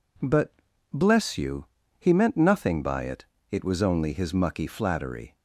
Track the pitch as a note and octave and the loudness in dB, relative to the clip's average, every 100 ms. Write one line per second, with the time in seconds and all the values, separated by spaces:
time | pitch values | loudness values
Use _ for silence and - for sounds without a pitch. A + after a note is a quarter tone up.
0 | _ _ C3+ D3+ - _ _ _ _ C3+ | _ _ 0 0 0 _ _ _ _ 0
1 | F#3+ A3 - - C#2 C#2 - _ _ _ | 4 4 2 -6 -6 -6 -12 _ _ _
2 | F#3 F3 A#3 - E3 G3+ - D#2+ C#2 C2+ | 2 4 4 4 2 2 0 -2 -2 -4
3 | B1+ C2 - _ _ G2 F2+ F2+ G2+ E2+ | -6 -10 -14 _ _ -6 -2 0 2 2
4 | D#2 D2+ F2 F#2 F2 - D#2 - G#2 D#2+ | 0 -2 -2 0 0 -2 -8 -4 -4 -2
5 | C2 A1+ A#1 _ | -6 -10 -14 _